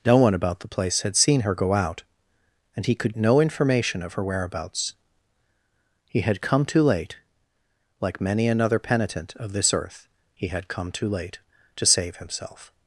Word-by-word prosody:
No 120 Hz, +1 st, +8 dB
one 125 Hz, -6 st, +6 dB
about 90 Hz, -1 st, -2 dB
the -, -, -14 dB
place 95 Hz, -3 st, -1 dB
had 105 Hz, -2 st, -5 dB
seen 140 Hz, +5 st, +6 dB
her 100 Hz, -4 st, -1 dB
go 95 Hz, +1 st, 0 dB
out, 100 Hz, -5 st, -1 dB, 0.7 s
and -, -, -6 dB
he 120 Hz, -, +2 dB
could 120 Hz, -2 st, -3 dB
no 115 Hz, +6 st, +5 dB
information 130 Hz, -, +1 dB
of 85 Hz, -, -11 dB
her 100 Hz, -, -4 dB
whereabouts. 95 Hz, -2 st, -4 dB, 1.1 s
He -, -, -1 dB
had 105 Hz, -3 st, -1 dB
come 135 Hz, +2 st, +2 dB
too 160 Hz, +2 st, +3 dB
late; 145 Hz, -, 0 dB, 0.8 s
like -, -, -4 dB
many 105 Hz, +4 st, 0 dB
another 115 Hz, -1 st, +2 dB
penitent 110 Hz, -8 st, -3 dB
of 110 Hz, -6 st, -10 dB
this 100 Hz, -1 st, +4 dB
earth, -, -, -6 dB, 0.3 s
he -, -, -6 dB
had -, -, -7 dB
come 90 Hz, -1 st, -7 dB
too 110 Hz, -, -4 dB
late, 90 Hz, -4 st, -6 dB, 0.4 s
to -, -, -5 dB
save 90 Hz, -2 st, +5 dB
himself. -, -, -11 dB
105 Hz, 175 wpm, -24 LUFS, 95-120 Hz, 1.1 s, No